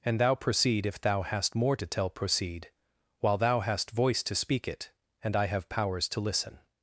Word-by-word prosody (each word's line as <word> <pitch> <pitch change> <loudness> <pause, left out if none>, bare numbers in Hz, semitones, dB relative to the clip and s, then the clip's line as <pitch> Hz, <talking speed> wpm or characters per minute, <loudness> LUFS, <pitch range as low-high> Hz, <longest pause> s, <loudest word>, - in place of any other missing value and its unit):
And 120 -1 0
thou 125 +2 +5
proceed 115 -5 +2
if 100 -5 -4
thou 100 0 +1
hast 100 +2 -1
more 125 +4 +3
to - - -7
tell 95 -1 -2
proceed, 90 -2 -2 0.5
while 100 -1 +2
thou 120 +2 +3
hast 110 -3 -2
voice 120 +1 +2
to 105 - -3
speak 130 +5 0
it, - - -9 0.3
and 110 -1 -3
I 100 0 +3
have 100 -3 -4
powers 95 -5 -1
to 110 - -3
listen." 105 -2 -1
105 Hz, 200 wpm, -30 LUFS, 100-120 Hz, 0.5 s, thou